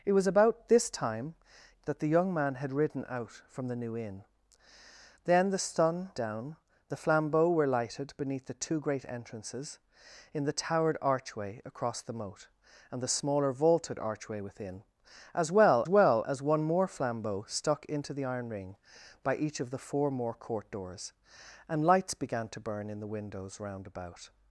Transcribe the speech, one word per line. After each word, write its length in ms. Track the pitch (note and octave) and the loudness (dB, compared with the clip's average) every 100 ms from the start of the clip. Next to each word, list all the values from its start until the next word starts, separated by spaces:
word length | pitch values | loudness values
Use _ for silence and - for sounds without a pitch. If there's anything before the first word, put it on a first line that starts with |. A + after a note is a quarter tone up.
It 100 | - | 4
was 120 | G3 | 4
about 420 | F#3+ F#3+ A3+ - - | 6 6 6 4 6
this 220 | A#3 - | 6 6
time 460 | - B2 A2 C#3+ - _ - - _ | -4 -4 -4 -6 -12 _ -20 -20 _
that 140 | - C#3 | -8 -2
the 100 | D3+ | 4
young 240 | E3 F#3 | 4 4
man 220 | E3+ C#3+ | 0 -2
had 180 | C3 C#3 | -2 -4
ridden 320 | C3+ D3+ C#3 - | 0 0 -2 -6
out 360 | B2 A2 - _ | -6 -8 -14 _
from 200 | - B2+ | -8 -6
the 80 | |
New 200 | A#2+ A#2 | -6 -6
Inn. 280 | A2+ A2 G2 - _ _ _ - - - - - _ | -6 -8 -12 -16 _ _ _ -20 -20 -20 -20 -20 _
Then 260 | - F3 F#3+ | 2 4 4
the 80 | F#3+ | 0
sun 500 | - - D#3+ E3+ F#3+ | -2 2 2 2 -6
down; 420 | - A2+ G#2+ C3 D#3+ _ _ _ | -6 -4 -4 -8 -14 _ _ _
the 80 | C#3 | -4
flambeaux 540 | - D#3 D3+ D#3 E3+ | 2 2 4 4 4
were 180 | E3 C#3 | 4 2
lighted 460 | B2 A2+ - C#3+ - | 2 -2 -8 -12 -6
beneath 300 | C3+ C3+ - | -4 -4 -8
the 80 | |
two 260 | B2+ - D#3+ | -10 -2 -2
great 240 | D3+ C#3 | 0 -2
entrances, 760 | - A#2+ A#2 A2+ - A#2 D3+ - _ _ - - - | -4 -10 -10 -12 -10 -10 -10 -14 _ _ -20 -20 -8
in 140 | D#3 C#3+ | -2 -2
the 100 | - | -2
towered 400 | - E3 D#3+ D3 | 0 2 2 2
archway 580 | C#3 C3 - - G2+ A2 - | 2 0 -2 -8 -8 -8 -14
across 340 | - A#2+ A#2 | -4 -4 -4
the 140 | - | -8
moat, 340 | A#2 G2+ - - _ _ - - | -8 -8 -12 -20 _ _ -20 -12
and 120 | C3 | -6
the 160 | B2 - | -2 -2
smaller 360 | C#3+ C#3+ C#3 | 0 2 2
vaulted 460 | B2+ D#3+ E3 - B2+ | 4 4 4 0 -6
archway 420 | A2 G#2+ - G#2+ | -6 -6 -8 -8
within, 440 | G2 - G2+ F#2 _ _ _ - - | -8 -10 -10 -10 _ _ _ -20 -8
as 160 | - D#3+ | -2 2
well 340 | G3 G3+ A#2+ D#3 | 6 8 8 6
well 360 | G3+ F3+ A2+ - | 6 6 6 2
as 160 | C3+ | -2
one 200 | C#3 D#3 | 2 2
more 260 | D#3 E3+ F#3+ | 2 0 0
flambeau 580 | - C3 A#2 G#2+ G2 - | -2 -2 -2 -4 -4 -6
stuck 380 | - - D3 - | -4 0 -2 -2
into 260 | D3 C#3+ | -6 -6
the 140 | C#3 C3 | -6 -4
iron 240 | B2 A#2 | -6 -6
ring 260 | G#2+ F#2 F#2+ _ - - _ | -8 -10 -16 _ -20 -20 _
by 120 | C3+ | -4
each 260 | C3 D3+ - | -2 -2 -4
of 100 | B2+ | -6
the 100 | C3 | -8
four 300 | - C#3+ C#3+ | -4 -2 0
more 240 | C3 A#2 | -2 -4
court 360 | A2+ - A2 - | -6 -6 -6 -4
doors, 440 | G#2 F#2 F2+ - _ _ - - - - | -10 -10 -12 -14 _ _ -20 -20 -20 -6
and 160 | D#3+ D#3 | 0 4
lights 260 | F#3 F#3 | 4 2
began 380 | - C3+ A#2 A2+ | -8 -4 -4 -6
to 100 | A2 | -8
burn 300 | A2+ G#2 G#2 | -8 -6 -6
in 100 | G#2 | -8
the 140 | G#2+ | -8
windows 440 | G#2+ G#2 G2 F#2+ - | -8 -8 -10 -10 -10
round 280 | G#2 G2 G2 | -10 -10 -12
about. 420 | F2+ F2 E2+ - _ _ | -12 -12 -14 -20 _ _